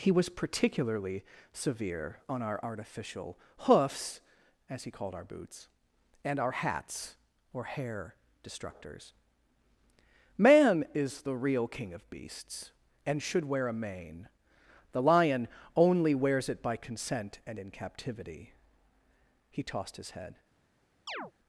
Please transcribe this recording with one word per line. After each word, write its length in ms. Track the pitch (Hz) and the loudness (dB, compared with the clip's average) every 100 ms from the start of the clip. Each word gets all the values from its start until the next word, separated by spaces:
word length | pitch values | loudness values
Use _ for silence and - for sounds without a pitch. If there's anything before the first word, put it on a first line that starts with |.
He 100 | 190 | 6
was 180 | 180 170 | 4 2
particularly 920 | - - - 240 - 120 110 95 95 - - - | -4 -6 0 0 2 -2 -2 -2 -6 -10 -20 -20
severe 680 | - 156 113 101 85 73 - - | -4 -4 -2 -4 -4 -6 -10 -8
on 140 | 131 | -6
our 180 | 110 104 | -4 -4
artificial 760 | 117 110 117 - 101 98 87 - - - - | -6 -8 -10 -12 -10 -10 -10 -14 -20 -6 6
hoofs, 520 | 208 139 - - - _ _ _ _ _ | 6 6 -4 -10 -12 _ _ _ _ _
as 160 | 127 | -10
he 60 | 123 | -10
called 240 | - 98 | -8 -8
our 120 | 90 | -8
boots, 420 | 92 92 - - - _ _ _ _ _ | -12 -14 -14 -18 -20 _ _ _ _ _
and 160 | 143 143 | -4 -2
our 140 | 123 | -2
hats 640 | - 160 78 - - - - _ _ _ | -2 -2 -4 -8 -12 -12 -16 _ _ _
or 120 | 135 | -10
hair 500 | 117 - 123 107 95 _ _ _ | -8 -8 -6 -8 -10 _ _ _
destructors. 720 | - - 90 - 76 - - _ _ _ _ _ _ _ _ _ _ _ _ - | -16 -12 -12 -12 -16 -16 -20 _ _ _ _ _ _ _ _ _ _ _ _ 4
"Man 480 | 226 302 277 170 139 | 10 10 10 4 0
is 260 | 151 139 - | -2 -2 -4
the 140 | 139 | -6
real 320 | 127 139 131 117 | -2 0 2 0
King 260 | - 101 | -4 -10
of 160 | 85 _ | -12 _
Beasts 640 | - - - - - - _ _ _ | -14 -14 -16 -14 -16 -16 _ _ _
and 160 | - 147 | -4 -4
should 240 | - 185 | -2 -2
wear 220 | 143 139 123 | 0 -2 0
a 60 | |
mane. 540 | 113 107 92 82 82 - _ _ _ _ - _ | -2 -6 -8 -12 -14 -18 _ _ _ _ -20 _
The 120 | 127 | 2
lion 440 | 135 170 165 131 117 - - | 6 8 6 2 -2 -10 -2
only 400 | - 180 180 160 | 6 6 6 4
wears 340 | 135 139 135 123 | 4 4 2 0
it 140 | 110 | -4
by 140 | 123 113 | -2 -4
consent 640 | - 110 - 131 101 - | -6 -8 -4 -4 -4 -12
and 140 | - 107 | -12 -10
in 100 | 98 | -10
captivity." 840 | - 95 - - 110 85 76 - - _ _ _ _ _ _ _ _ _ | -10 -12 -8 -10 -8 -12 -14 -18 -20 _ _ _ _ _ _ _ _ _
He 100 | - | -10
tossed 360 | - 107 92 - | -6 -6 -6 -12
his 140 | - - | -14 -12
head. 220 | 90 - _ _ _ _ _ _ - 659 381 _ | -14 -16 _ _ _ _ _ _ -12 -10 -12 _